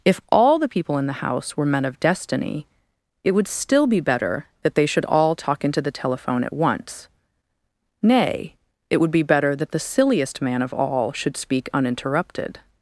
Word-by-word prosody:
If 190 +1 +4
all 265 +8 +7
the 305 -3 -1
people 160 -7 -2
in 140 - -1
the 140 - -3
house - - -5
were 150 - -1
men 140 -1 +1
of 130 +1 -6
destiny 155 -3 -1 0.6
it 195 - +3
would 205 +1 +2
still 280 +7 +2
be 225 -8 +3
better 135 0 -1 0.2
that 155 - 0
they 150 - +5
should 150 - 0
all 160 +1 +3
talk 145 -2 -3
into 145 +2 0
the 145 0 -4
telephone 125 -1 -3
at - - -7
once; - - -2 0.9
nay, 245 +3 +2 0.3
it - - +3
would 165 -1 +3
be 165 -1 +3
better 145 -2 +3
that 155 +2 -5
the 160 - -2
silliest 255 - +1
man 125 -2 -1
of 125 - -4
all 135 -1 -1
should 145 -3 -4
speak 130 -1 -3
uninterrupted. 135 +5 -2
150 Hz, 185 wpm, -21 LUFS, 135-180 Hz, 0.9 s, all